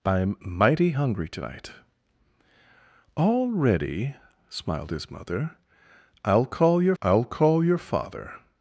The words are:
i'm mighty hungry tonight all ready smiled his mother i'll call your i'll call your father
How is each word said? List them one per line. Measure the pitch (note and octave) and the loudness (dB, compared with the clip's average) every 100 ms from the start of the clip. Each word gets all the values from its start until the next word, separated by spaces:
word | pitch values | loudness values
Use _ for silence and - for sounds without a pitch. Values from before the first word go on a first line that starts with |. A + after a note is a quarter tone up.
i'm | G2 F#2+ F#2+ G2+ | 0 0 0 -4
mighty | F#2 F2 G#2+ D#3 F3 | -10 2 2 4 0
hungry | C#3 C#3 F2+ D#2+ | 0 -2 -2 -6
tonight | - B1 C2+ - - _ _ _ _ _ _ _ _ _ _ _ _ _ - | -8 -10 -12 -18 -20 _ _ _ _ _ _ _ _ _ _ _ _ _ 0
all | F3+ B3 B3+ | 2 2 0
ready | G#3+ C3+ F2 C2 D#2 C3+ - _ _ _ | 2 2 2 0 -4 -6 -8 _ _ _
smiled | - - D#2 D#2+ | -10 -6 -6 -4
his | D#2+ - | -8 -8
mother | - - F2+ D#3 - _ _ _ _ _ _ | -16 -8 -6 -6 -10 _ _ _ _ _ _
i'll | - G2+ B2+ | 0 2 2
call | - E3 F3 | 2 2 4
your | F3+ F#3 | 2 0
i'll | F#2+ G2+ | 2 2
call | B2 - D#3 D#3+ | 2 2 2 4
your | E3+ F3 | 2 0
father | - D#2 - - G#1 - _ _ | -2 -4 -4 -12 -14 -18 _ _